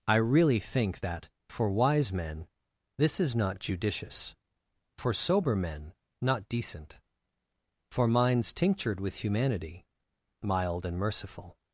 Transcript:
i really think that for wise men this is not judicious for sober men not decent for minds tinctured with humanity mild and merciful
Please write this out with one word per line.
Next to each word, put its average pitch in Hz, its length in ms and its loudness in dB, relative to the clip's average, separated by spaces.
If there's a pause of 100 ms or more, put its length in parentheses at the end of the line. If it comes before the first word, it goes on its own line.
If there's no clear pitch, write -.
i 110 80 4
really 123 440 4
think 104 420 -2
that 85 280 -8 (180)
for 110 220 -2
wise 127 420 2
men 82 360 -6 (500)
this 151 220 2
is 139 160 0
not 98 240 0
judicious - 760 -4 (640)
for 120 160 -2
sober 175 420 2
men 80 380 -4 (280)
not 123 280 0
decent 110 520 -6 (920)
for 120 180 2
minds 123 440 4
tinctured 143 480 0
with 98 160 -4
humanity 101 680 -2 (580)
mild 92 400 0
and 87 140 -2
merciful 98 580 -6 (180)